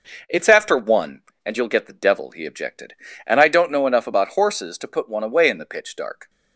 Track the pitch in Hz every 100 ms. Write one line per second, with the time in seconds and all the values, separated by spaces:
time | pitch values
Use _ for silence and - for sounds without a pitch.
0 | - - - 170 - 214 - 139 107 107
1 | 76 67 _ _ - 110 117 110 - 98
2 | 95 98 65 - 76 - 64 - - -
3 | - - - 120 156 170 170 143 135 120
4 | 120 104 101 - 208 - 87 - - 160
5 | - 107 110 147 160 92 - - - -
6 | 69 - - _ _